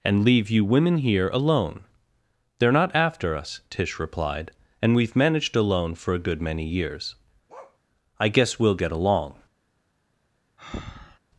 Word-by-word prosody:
"And 100 Hz, +1 st, +2 dB
leave 120 Hz, -4 st, +4 dB
you 110 Hz, -2 st, +3 dB
women 150 Hz, -, +3 dB
here 100 Hz, -10 st, +1 dB
alone?" 135 Hz, -7 st, 0 dB, 0.8 s
"They're 120 Hz, 0 st, +4 dB
not 155 Hz, +5 st, +3 dB
after 160 Hz, -, +1 dB
us," 75 Hz, -, -9 dB
Tish -, -, -5 dB
replied, 80 Hz, -1 st, -6 dB, 0.3 s
"and 115 Hz, +1 st, +4 dB
we've 115 Hz, -1 st, +1 dB
managed 150 Hz, +2 st, +2 dB
alone 95 Hz, -7 st, 0 dB
for 90 Hz, +2 st, -4 dB
a 90 Hz, -, -2 dB
good 85 Hz, -2 st, -5 dB
many 80 Hz, -1 st, -5 dB
years. 85 Hz, 0 st, -5 dB, 1.0 s
I 105 Hz, -, +3 dB
guess 120 Hz, +3 st, +2 dB
we'll 105 Hz, -4 st, +3 dB
get 85 Hz, -2 st, -3 dB
along." 80 Hz, -5 st, -1 dB
100 Hz, 135 wpm, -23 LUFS, 85-125 Hz, 1.0 s, leave